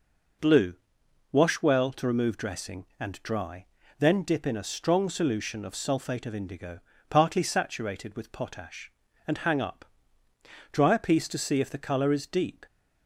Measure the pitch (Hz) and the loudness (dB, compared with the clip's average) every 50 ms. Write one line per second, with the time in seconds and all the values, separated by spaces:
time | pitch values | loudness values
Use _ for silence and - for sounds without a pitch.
0 | _ _ _ _ _ _ _ _ - 156 156 135 98 90 90 _ _ _ _ _ | _ _ _ _ _ _ _ _ 4 8 8 8 6 4 -6 _ _ _ _ _
1 | _ _ _ _ _ _ - 131 165 165 - - - 156 135 131 127 135 131 - | _ _ _ _ _ _ 4 4 4 4 2 0 2 4 4 4 2 0 -4 -4
2 | - 123 117 117 120 117 104 - - 104 90 - - - 92 92 98 _ _ _ | -2 0 0 2 0 0 -2 -2 -6 -8 -6 -8 -10 -12 -12 -12 -14 _ _ _
3 | 113 101 95 - _ - 113 107 92 82 87 95 - _ _ _ _ _ _ _ | -8 -8 -8 -10 _ -4 -4 -4 -4 -6 -10 -16 -18 _ _ _ _ _ _ _
4 | 143 151 190 202 165 - 170 147 - 143 117 104 98 - - - - 165 170 190 | 4 4 4 2 2 0 -2 0 0 -2 -4 -4 -6 -8 -10 -4 0 2 2 2
5 | 196 180 - - 175 139 110 107 - - - 110 101 95 - - - - 139 131 | 2 -2 -2 0 0 0 0 -2 -4 -6 -8 -8 -10 -10 -10 -8 -4 -2 -2 -2
6 | - - 127 113 - 123 107 104 98 90 98 85 95 87 85 82 _ _ _ _ | -2 -6 -8 -6 -6 -8 -8 -8 -8 -8 -10 -12 -12 -14 -14 -14 _ _ _ _
7 | _ _ - 151 160 165 - 190 170 - - 190 165 - - - 117 104 98 - | _ _ 4 4 4 4 2 -2 -2 0 -2 -2 -4 -4 -8 -8 -6 -6 -6 -8
8 | - 107 - 117 113 _ - - 127 - - - 85 - - - - - _ _ | -10 -12 -10 -12 -14 _ -10 -10 -10 -8 -8 -16 -16 -16 -16 -18 -18 -20 _ _
9 | _ _ _ _ _ - 151 - - 170 156 139 113 87 - _ - _ _ _ | _ _ _ _ _ -6 -6 -2 0 0 0 0 -2 -4 -8 _ -20 _ _ _
10 | _ _ _ _ _ _ _ _ _ - - - - _ - - 143 160 220 226 | _ _ _ _ _ _ _ _ _ -20 -20 -20 -20 _ 2 4 6 6 6 4
11 | - - 160 160 - - - 151 - - 147 135 135 - - 143 - - 143 131 | 4 2 2 2 2 -4 -8 -8 -2 0 0 0 0 -2 -4 -12 -4 -2 0 0
12 | 139 143 147 143 - _ - 185 170 104 - _ - _ _ _ _ _ _ _ | 2 2 0 0 -2 _ -2 -2 -2 -2 -6 _ -20 _ _ _ _ _ _ _
13 | _ | _